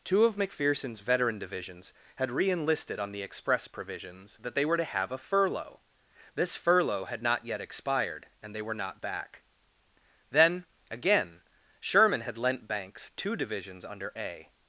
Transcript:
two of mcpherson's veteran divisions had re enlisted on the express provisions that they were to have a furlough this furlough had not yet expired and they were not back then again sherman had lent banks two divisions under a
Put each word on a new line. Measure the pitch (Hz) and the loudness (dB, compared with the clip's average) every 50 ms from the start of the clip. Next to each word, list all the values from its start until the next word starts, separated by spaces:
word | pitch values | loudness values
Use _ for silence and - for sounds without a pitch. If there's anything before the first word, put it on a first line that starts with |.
| _ | _
two | - 180 208 226 | 4 6 6 6
of | 233 202 | 6 4
mcpherson's | 202 196 190 - - 143 143 143 - - 123 113 104 | 0 -4 -4 -2 2 2 2 2 2 -2 -6 -8 -6
veteran | 101 120 123 127 127 117 110 104 | 0 2 2 4 4 2 0 -2
divisions | 95 92 98 92 90 - 87 87 92 - _ - - - - | -6 -6 -6 -6 -6 -8 -12 -14 -16 -20 _ -20 -20 -20 -4
had | - 131 123 | -4 -2 -2
re | 120 147 190 190 | 0 0 2 2
enlisted | 185 175 151 156 160 - - - 101 98 | 0 0 2 0 0 0 -2 -6 -4 -4
on | 101 101 | -4 -4
the | 101 101 | -4 -8
express | 98 98 - - - - 131 117 - | -8 -8 -10 -6 0 2 2 2 0
provisions | - - 107 92 92 95 90 92 90 90 92 95 104 - | -8 -10 -10 -8 -8 -8 -8 -8 -12 -12 -14 -16 -18 -18
that | - 113 123 123 | -10 -10 -4 0
they | 143 147 | 0 2
were | 151 165 | 2 2
to | 160 165 | 0 0
have | - - 98 95 95 | -2 0 -2 0 0
a | 127 131 | -4 -8
furlough | - - 196 196 196 180 135 90 76 - - - _ _ _ _ _ _ _ - - - _ | -4 0 2 2 4 2 0 -4 -6 -8 -14 -20 _ _ _ _ _ _ _ -20 -20 -10 _
this | 139 175 180 - | -2 -2 -2 -2
furlough | - - - 180 180 165 123 104 98 95 | 0 4 6 6 6 6 4 0 -2 -2
had | - 120 110 | -6 -8 -2
not | 113 120 120 117 113 | 2 2 2 2 0
yet | 117 110 101 | -6 -6 -6
expired | 98 - - - - 135 135 131 113 90 78 78 - - _ _ | -6 -8 -8 -4 -2 0 2 2 2 0 -2 -8 -12 -18 _ _
and | - 110 101 | -14 -10 -8
they | 110 | -6
were | 107 110 110 | -4 -4 -4
not | 107 98 95 - - | -4 -4 -6 -6 -6
back | - 101 95 87 - - - - _ _ _ _ _ _ _ _ _ _ _ _ _ _ _ _ _ _ | -6 -4 -4 -6 -6 -10 -14 -20 _ _ _ _ _ _ _ _ _ _ _ _ _ _ _ _ _ _
then | 123 147 160 170 175 180 175 _ _ _ _ _ | 6 6 6 6 6 -2 -8 _ _ _ _ _
again | - 123 117 120 208 165 95 85 82 82 _ _ _ _ _ _ _ _ | -12 -2 2 2 2 2 2 -2 -10 -20 _ _ _ _ _ _ _ _
sherman | - - - 196 220 208 160 120 | -8 2 6 6 6 6 4 0
had | 113 123 110 | -2 -6 -4
lent | 117 120 127 131 - - | 0 0 0 0 0 -4
banks | 107 107 104 95 95 - - - - _ | -4 -4 -4 -4 -8 -12 -14 -14 -12 _
two | - - 196 226 | -6 -4 -4 -2
divisions | 175 135 104 107 101 92 98 92 92 - | -2 -2 -4 -4 -6 -6 -8 -12 -12 -12
under | 90 104 101 95 104 _ | -12 -10 -8 -8 -8 _
a | 113 107 95 87 80 80 - _ _ _ | -6 -6 -6 -8 -10 -16 -20 _ _ _